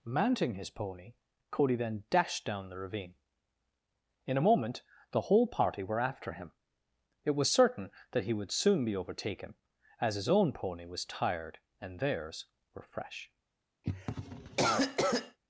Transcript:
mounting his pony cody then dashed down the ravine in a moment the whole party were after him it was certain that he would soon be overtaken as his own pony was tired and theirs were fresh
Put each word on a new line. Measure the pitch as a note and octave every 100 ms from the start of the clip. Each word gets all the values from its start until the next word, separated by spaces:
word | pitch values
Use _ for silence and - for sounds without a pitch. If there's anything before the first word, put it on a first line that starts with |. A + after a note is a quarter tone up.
mounting | A#2 C3+ A3+ B3+ D3
his | G2 F#2+
pony | - G2+ F2+ F#2+ - _ _ _
cody | - C#3
then | A#2+ A#2 G#2+ -
dashed | F3+ E3+ -
down | - G2+ F#2+
the | F#2
ravine | F#2+ G#2 F2+ F2+ _ _ _ _ _ _ _ _ _ _
in | -
a | C3+ F3
moment | A3 A2+ B2+ _ - _
the | A2+
whole | - G#3
party | A#3+ - G2 F#2
were | F#2+ A2
after | B2+ - -
him | F2 E2+ _ _ _ _ _ _ _
it | -
was | C#3+ C#3
certain | - B3 - G2+ - -
that | B2+
he | G2
would | G#2+ G2
soon | - G3+ F#3+
be | A2+
overtaken | G2 F2+ F2 A2 G2 - - _ _ _ -
as | A#2+
his | G#2 G2
own | G3+ F3
pony | - G2 E2+
was | E2+ F2
tired | - - A2+ E2+ D#2+ - _ _
and | F#2 F#2
theirs | C#3 G2+ D#2 - - _ _
were | F#2+
fresh | - - - - - _ _ _ _ _ - - - - - - - - - - C4+ - C#5 A#3+ - _